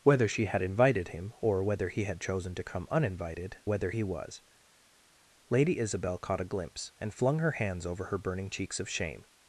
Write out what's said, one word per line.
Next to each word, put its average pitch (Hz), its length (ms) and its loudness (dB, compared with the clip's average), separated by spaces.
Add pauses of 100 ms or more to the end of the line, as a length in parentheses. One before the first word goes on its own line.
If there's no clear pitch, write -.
Whether 131 240 8
she 110 180 2
had 95 180 0
invited 101 460 4
him, 90 320 -8
or 98 220 4
whether 101 260 0
he 104 160 -2
had 90 140 -4
chosen 92 360 -4
to 92 80 -6
come 87 260 -6
uninvited, 90 760 -2
whether 101 260 0
he 110 120 -2
was. 92 380 -4 (1080)
Lady 139 300 4
Isabel 95 360 0
caught 92 240 -2
a 92 100 -4
glimpse, - 500 -6
and 107 120 -4
flung 139 280 0
her 160 120 2
hands 90 360 -4
over 90 180 -4
her 98 120 -2
burning 92 320 -4
cheeks - 280 -6
of 95 100 -6
shame. 73 380 -6 (240)